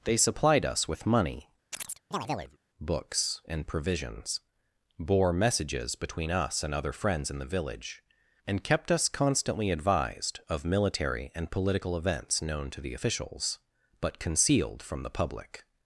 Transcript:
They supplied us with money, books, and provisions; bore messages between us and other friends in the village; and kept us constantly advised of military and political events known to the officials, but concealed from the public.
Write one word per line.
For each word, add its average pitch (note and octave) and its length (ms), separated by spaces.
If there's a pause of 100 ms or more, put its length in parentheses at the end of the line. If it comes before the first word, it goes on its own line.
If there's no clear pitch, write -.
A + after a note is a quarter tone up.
They A#2 140
supplied C3 480
us - 220
with - 180
money, G2 460 (1300)
books, - 680
and D#2 220
provisions; D2+ 720 (580)
bore F#2 340
messages D2+ 640
between - 380
us F2+ 320
and D2+ 100
other C#2+ 180
friends E2 380
in C#2+ 80
the C2+ 80
village; D2+ 560 (460)
and G2 160
kept - 260
us E3+ 180
constantly A#2+ 600
advised D#2 800
of D#2 160
military E2+ 720
and E2 160
political F#2+ 440
events E2 460
known D2 300
to D2 100
the B1+ 140
officials, - 680 (400)
but - 200
concealed D#2 640
from C2+ 220
the A#1+ 60
public. - 560 (200)